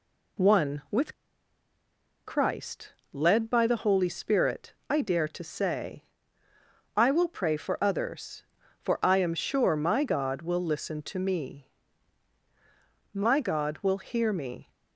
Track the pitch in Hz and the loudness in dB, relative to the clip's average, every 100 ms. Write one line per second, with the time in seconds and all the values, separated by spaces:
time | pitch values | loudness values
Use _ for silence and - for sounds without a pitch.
0 | _ _ _ - 190 202 143 143 - 208 | _ _ _ 2 4 4 2 -4 -2 -2
1 | 311 - _ _ _ _ _ _ _ _ | -2 -8 _ _ _ _ _ _ _ _
2 | _ _ - 294 202 - - - - _ | _ _ -4 0 0 -2 -10 -14 -16 _
3 | _ 135 160 220 226 240 233 233 214 196 | _ 2 4 4 2 0 2 2 2 2
4 | 180 - - 202 139 - - _ _ 302 | 2 -4 0 2 2 -2 -12 _ _ -2
5 | 214 175 156 - 165 - 190 135 92 151 | 0 0 0 -6 -14 -4 -2 -2 -6 -10
6 | _ _ _ _ _ _ _ _ _ - | _ _ _ _ _ _ _ _ _ 2
7 | 247 285 349 - 170 151 - 180 202 156 | 2 4 0 0 0 0 -2 0 0 0
8 | 104 - - - _ _ _ _ - - | -4 -6 -14 -16 _ _ _ _ -4 0
9 | 185 190 175 165 - 277 220 151 156 226 | 2 2 2 -2 -2 2 2 2 2 0
10 | 285 151 135 135 165 175 175 147 - 151 | 0 0 0 -4 -2 -2 0 -4 -4 -8
11 | - 185 190 180 131 139 - _ _ _ | -6 -4 -2 -2 -4 -10 -20 _ _ _
12 | _ _ _ _ _ _ _ _ _ _ | _ _ _ _ _ _ _ _ _ _
13 | _ 196 202 285 226 156 147 151 190 190 | _ -2 2 2 2 0 -2 -2 -2 -2
14 | - 233 226 190 135 - - _ _ | -2 0 0 0 -4 -8 -14 _ _